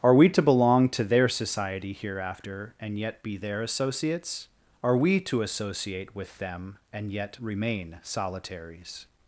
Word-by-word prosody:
Are 125 +1 +9
we 160 +7 +11
to 185 - +4
belong 125 -2 +6
to 125 - -1
their 120 +3 +5
society 100 -5 -3
hereafter, 95 +1 -8
and 105 -2 -7
yet 110 +1 -6
be 105 -3 -7
their 105 +2 -5
associates? 145 +8 -3 0.4
Are 125 +1 +4
we 180 +9 +4
to 130 -11 -1
associate 100 -2 -5
with 95 -2 -11
them, 95 +1 -9
and 105 -2 -8
yet 100 0 -6
remain 105 -6 -4
solitaries? 90 -3 -8
105 Hz, 150 wpm, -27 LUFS, 95-125 Hz, 0.4 s, we